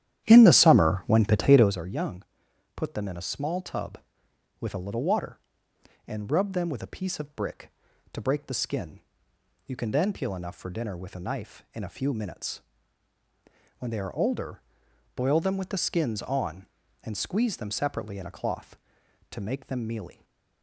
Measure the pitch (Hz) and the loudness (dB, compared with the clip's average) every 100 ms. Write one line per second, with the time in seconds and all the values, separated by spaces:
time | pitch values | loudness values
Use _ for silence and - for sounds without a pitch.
0 | _ _ - 233 220 - - 113 80 95 | _ _ 10 12 12 10 8 8 6 2
1 | - 113 104 107 - 135 101 95 87 123 | 2 2 4 2 6 8 6 2 -6 -4
2 | 170 87 - _ _ _ _ - 156 107 | -6 -8 -16 _ _ _ _ -8 -6 -4
3 | 101 85 - - 143 180 180 117 92 95 | -6 -6 -8 -6 -4 -6 -6 -6 -6 -12
4 | _ _ _ _ _ _ 113 98 95 113 | _ _ _ _ _ _ -6 -6 -6 -4
5 | 156 208 - - _ _ _ _ - _ | -2 -2 -4 -14 _ _ _ _ -20 _
6 | - 110 104 156 202 185 175 127 110 - | -10 -8 -2 -2 0 -2 -4 -6 -8 -8
7 | 185 - - - 98 - - _ _ _ | -8 -6 -10 -6 -6 -6 -20 _ _ _
8 | _ - 107 147 - 120 - 135 82 98 | _ -6 -2 -2 -4 -8 -4 -6 -6 -14
9 | _ _ _ _ _ _ - 127 110 131 | _ _ _ _ _ _ -12 -6 -2 0
10 | 196 202 120 92 87 - 92 90 92 90 | -2 -2 -6 -4 -8 -8 -8 -6 -6 -6
11 | 90 90 95 131 90 - _ - 92 - | -10 -8 -6 -8 -10 -18 _ -10 -10 -4
12 | 135 113 98 - - - _ _ _ _ | -4 -4 -6 -8 -12 -12 _ _ _ _
13 | _ _ _ _ _ _ _ _ 120 110 | _ _ _ _ _ _ _ _ -6 -4
14 | 98 - 220 135 78 80 _ _ _ _ | -4 -2 -2 -2 -8 -10 _ _ _ _
15 | _ - 127 156 180 190 185 - - 170 | _ -4 0 2 0 -4 -4 -6 -2 -2
16 | 139 107 - 135 87 87 - _ _ _ | -2 -4 -4 -4 -4 -8 -20 _ _ _
17 | - 110 - 196 240 - 104 - 143 - | -10 -8 -4 -2 -2 -4 -8 -4 -4 -4
18 | 104 101 87 - 113 - - - _ _ | -8 -10 -10 -6 -6 -6 -10 -20 _ _
19 | _ _ _ - 101 139 - 127 110 113 | _ _ _ -8 -6 -6 -6 -6 -4 -6
20 | 87 - _ _ _ _ | -8 -16 _ _ _ _